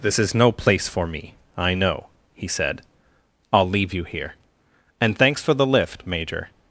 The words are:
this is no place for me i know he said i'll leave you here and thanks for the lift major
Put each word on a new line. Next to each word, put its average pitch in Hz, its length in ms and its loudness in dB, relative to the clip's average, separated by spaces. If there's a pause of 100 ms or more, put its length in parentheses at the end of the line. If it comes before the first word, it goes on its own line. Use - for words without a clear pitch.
this 104 180 0
is 104 140 0
no 117 180 4
place - 360 2
for 90 180 -4
me 80 300 -12 (200)
i 90 200 0
know 92 340 0 (240)
he - 140 -10
said - 340 -4 (720)
i'll 98 160 4
leave 98 240 -2
you 90 100 -6
here 71 300 -10 (680)
and 110 160 0
thanks 139 280 2
for 156 100 2
the 135 140 2
lift 120 400 0
major 82 420 -6 (200)